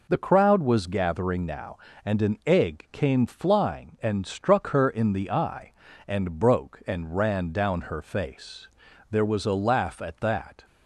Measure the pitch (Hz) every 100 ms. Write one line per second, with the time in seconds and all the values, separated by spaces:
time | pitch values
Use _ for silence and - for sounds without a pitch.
0 | _ 175 - 190 202 202 135 117 87 98
1 | 90 85 92 90 85 76 117 - - -
2 | 101 107 107 104 - 180 95 78 - -
3 | 143 131 120 - 170 208 139 127 120 -
4 | 113 101 92 - - 196 - 139 131 -
5 | 113 95 92 123 151 - - _ - -
6 | - 101 90 80 117 110 69 - - 90
7 | 80 87 107 98 87 80 101 90 - 80
8 | - 104 87 - - - - _ - -
9 | _ 107 107 104 107 98 104 123 87 -
10 | 85 - 110 104 - - _ _